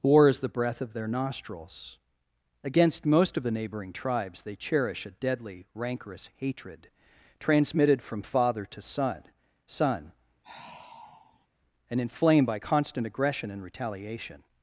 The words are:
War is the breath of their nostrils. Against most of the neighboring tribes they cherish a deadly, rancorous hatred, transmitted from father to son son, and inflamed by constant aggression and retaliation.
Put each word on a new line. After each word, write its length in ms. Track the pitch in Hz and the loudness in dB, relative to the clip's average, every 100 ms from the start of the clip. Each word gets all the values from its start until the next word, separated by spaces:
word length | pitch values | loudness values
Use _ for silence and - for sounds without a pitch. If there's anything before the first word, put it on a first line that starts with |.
War 260 | 139 151 143 | 8 8 8
is 120 | 127 | 6
the 100 | 123 | -4
breath 320 | 123 120 117 | -2 -2 -2
of 120 | 120 | -8
their 140 | 113 110 | -6 -4
nostrils. 920 | 123 135 131 - 90 82 - - - _ _ _ _ _ _ | -2 -4 -6 -10 -12 -12 -16 -18 -20 _ _ _ _ _ _
Against 420 | 143 165 170 - | 0 4 4 2
most 320 | 151 151 185 165 | 4 4 4 0
of 80 | |
the 80 | 120 | -2
neighboring 400 | 110 110 107 95 | -4 -4 -8 -10
tribes 520 | - 135 120 95 87 | -8 -4 -4 -4 -10
they 120 | 110 101 | -12 -12
cherish 500 | - 151 120 95 101 | 0 0 0 -4 -12
a 60 | |
deadly, 540 | 92 127 127 110 90 - | -4 -4 -2 -6 -14 -16
rancorous 560 | 107 120 123 104 90 - _ | -8 -6 -6 -8 -14 -16 _
hatred, 520 | 135 - 95 80 - _ _ _ _ _ | -6 -6 -12 -16 -20 _ _ _ _ _
transmitted 640 | - 151 147 160 147 135 | 2 4 4 4 4 4
from 200 | - 107 | 0 -10
father 440 | - 131 123 113 | -2 2 2 0
to 160 | 98 - | -10 -12
son 420 | - - 135 80 - _ _ _ _ | -10 -4 -4 -4 -16 _ _ _ _
son, 420 | - 147 101 76 _ _ _ - - - - - - - - _ _ _ _ _ _ _ | 0 0 0 -10 _ _ _ -20 -20 -18 -20 -20 -20 -20 -20 _ _ _ _ _ _ _
and 120 | 120 | -4
inflamed 440 | 120 - 165 156 120 | -4 0 4 6 4
by 140 | 107 | -2
constant 480 | - 151 143 131 | 0 0 0 -4
aggression 460 | 113 117 139 131 107 | -6 -2 -2 -2 -8
and 100 | 101 | -10
retaliation. 800 | 92 - 120 98 104 113 - 73 _ _ | -12 -8 -8 -6 -10 -10 -12 -18 _ _